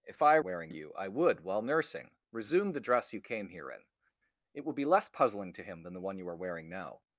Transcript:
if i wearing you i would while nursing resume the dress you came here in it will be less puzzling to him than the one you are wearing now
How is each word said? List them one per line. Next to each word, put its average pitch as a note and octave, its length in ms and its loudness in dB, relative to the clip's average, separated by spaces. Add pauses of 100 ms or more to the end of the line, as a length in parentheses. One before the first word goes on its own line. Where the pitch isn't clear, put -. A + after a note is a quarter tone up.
if - 180 -6
i D3+ 180 8
wearing F2 340 -4
you D2+ 260 -12
i G2 140 -4
would A#2+ 340 4
while F#2+ 200 0
nursing C#3+ 540 -2 (160)
resume D#3+ 420 0
the C#3+ 80 -4
dress B2 320 2
you G#2 80 -8
came G#2+ 280 -6
here D#2+ 200 -12
in G#1+ 160 -12 (680)
it C#3+ 120 -10
will D3+ 80 -4
be C#3 120 -2
less F#3 240 4
puzzling G2+ 440 0
to F2+ 100 -12
him E2+ 200 -10
than F2+ 100 -10
the F2+ 80 -8
one G2 160 -4
you F2+ 100 -8
are E2+ 80 -6
wearing E2+ 340 -6
now E2+ 360 -10 (140)